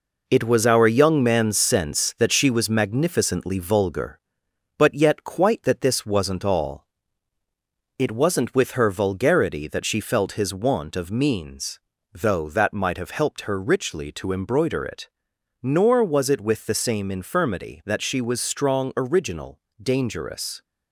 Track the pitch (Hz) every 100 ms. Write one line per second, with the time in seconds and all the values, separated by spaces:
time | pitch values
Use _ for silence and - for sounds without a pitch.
0 | _ _ _ 127 113 117 117 117 113 117
1 | 151 156 120 117 110 98 - 113 76 71
2 | - - 113 - 139 117 107 110 101 120
3 | 170 - - 90 92 95 85 107 92 80
4 | 55 - _ _ _ _ _ - 151 143
5 | 151 - - - 196 233 - 117 135 -
6 | 107 101 92 92 101 90 69 71 _ _
7 | _ _ _ _ _ _ _ _ _ -
8 | 127 110 160 175 117 127 123 - 110 92
9 | 98 95 135 175 95 76 76 90 - 110
10 | - 117 95 - 98 95 120 110 76 92
11 | 85 113 147 104 76 69 - - _ _
12 | _ 92 107 90 78 87 104 104 92 90
13 | 90 - 151 - - 98 98 196 - 78
14 | 73 - 95 95 95 131 165 80 64 -
15 | - _ _ _ _ _ 123 151 220 247
16 | 214 143 131 139 104 107 - 107 - 107
17 | 98 95 - 180 156 90 55 71 - 104
18 | - 135 117 123 - - 139 135 131 -
19 | 127 175 - 82 67 69 _ _ 107 131
20 | 123 87 64 - - - _ _ _